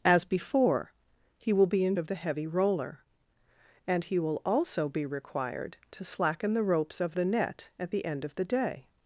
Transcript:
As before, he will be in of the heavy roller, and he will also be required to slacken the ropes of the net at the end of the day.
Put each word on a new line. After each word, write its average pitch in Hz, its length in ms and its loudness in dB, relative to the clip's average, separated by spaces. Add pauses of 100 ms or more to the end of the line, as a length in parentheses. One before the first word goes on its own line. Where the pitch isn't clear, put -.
As 175 220 6
before, 185 680 0 (440)
he - 160 -2
will 190 140 6
be 190 160 2
in 190 120 2
of 165 120 -2
the 196 60 -2
heavy 156 320 -4
roller, 175 540 0 (840)
and 180 180 0
he 185 140 -2
will 156 260 0
also 196 440 0
be 147 180 -2
required 135 720 -6 (160)
to - 120 -12
slacken 180 500 -2
the 226 80 0
ropes 170 380 0
of 170 140 -2
the 180 100 0
net 202 440 -2 (100)
at 180 140 -6
the 208 140 -2
end 147 200 -4
of 147 120 -10
the 185 80 -2
day. 247 420 -2 (200)